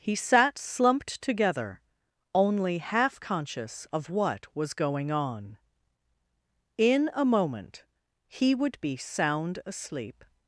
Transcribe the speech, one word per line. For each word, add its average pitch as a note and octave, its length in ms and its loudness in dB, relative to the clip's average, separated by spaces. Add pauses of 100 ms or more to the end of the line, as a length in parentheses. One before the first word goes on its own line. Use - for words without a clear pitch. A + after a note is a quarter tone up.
He G#3 120 0
sat B3+ 420 4
slumped - 640 0
together, D#3+ 580 -2 (540)
only F#3+ 460 2
half A#3 400 0
conscious - 760 -6
of D3+ 160 -4
what F3 460 -2
was D3+ 180 -4
going C#3+ 380 -2
on. A2+ 480 -4 (1160)
In C4 360 4
a C#4 120 0
moment E3 580 0 (460)
he C4 260 2
would C4+ 240 -2
be C#3 160 -4
sound D#3+ 720 -2
asleep. C3+ 580 -10 (240)